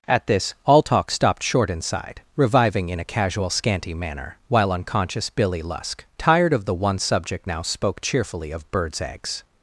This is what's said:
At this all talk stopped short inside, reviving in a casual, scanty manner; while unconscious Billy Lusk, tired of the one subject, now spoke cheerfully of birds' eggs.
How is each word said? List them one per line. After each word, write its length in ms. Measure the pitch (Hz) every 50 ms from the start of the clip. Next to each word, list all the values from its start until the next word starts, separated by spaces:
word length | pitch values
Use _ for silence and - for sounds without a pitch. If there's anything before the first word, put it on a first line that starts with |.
| _
At 200 | - 127 117 _
this 260 | - 110 95 - - - _ _
all 160 | - 139 151
talk 300 | - - 127 101 85 -
stopped 320 | - - - 104 90 - -
short 260 | - - 135 110 -
inside, 520 | 90 82 - - - 87 - - - - _ _ _
reviving 540 | - 139 113 120 131 120 110 92 104 90 87
in 100 | 90 85
a 60 | 85
casual, 440 | - - 113 101 92 - 107 95 90
scanty 440 | - - - 117 101 87 - 90 80
manner; 440 | 82 87 80 71 71 65 - - _ _
while 240 | _ 123 113 101 98
unconscious 580 | 90 90 87 - - 107 92 90 - 110 - -
Billy 320 | _ - 110 92 90 82
Lusk, 440 | 78 82 80 - - - - - - _ _
tired 360 | - - 160 160 170 175 170 151
of 120 | 117 95
the 80 | 107 95
one 260 | 85 98 101 98 92
subject, 500 | - - - 95 82 - 95 85 _
now 140 | 92 82 80 82
spoke 380 | - - - - 101 90 -
cheerfully 500 | - - - 135 104 - - 87 80 76
of 200 | 78 82 76 _
birds' 300 | - 98 85 80 - -
eggs. 420 | 90 - 60 - - - - - - _ _ _